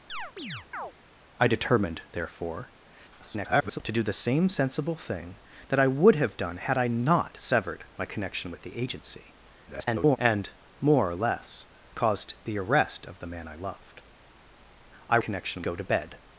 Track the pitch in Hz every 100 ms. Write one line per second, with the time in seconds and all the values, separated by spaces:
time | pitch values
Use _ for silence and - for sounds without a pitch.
0 | - 1077 719 381 254 127 - - 587 -
1 | - - - - 120 110 - 120 92 82
2 | - 87 82 - 85 82 - - - -
3 | - - - 104 95 - 101 - - 113
4 | 107 - - 139 185 - 135 - 151 160
5 | - 92 87 95 - - - 135 135 135
6 | 196 147 123 - 87 87 - 131 123 117
7 | 123 165 - - - 120 90 78 - -
8 | 92 - 95 - 90 85 87 117 123 78
9 | - - - - - - - - - 113
10 | 151 131 120 104 95 - - - 143 143
11 | 92 87 113 98 - - - - - -
12 | 113 101 - - - 104 92 143 - -
13 | - 87 85 85 80 78 95 90 - -
14 | - - - - - - - - - -
15 | - 120 113 98 - 92 87 87 92 107
16 | 78 - -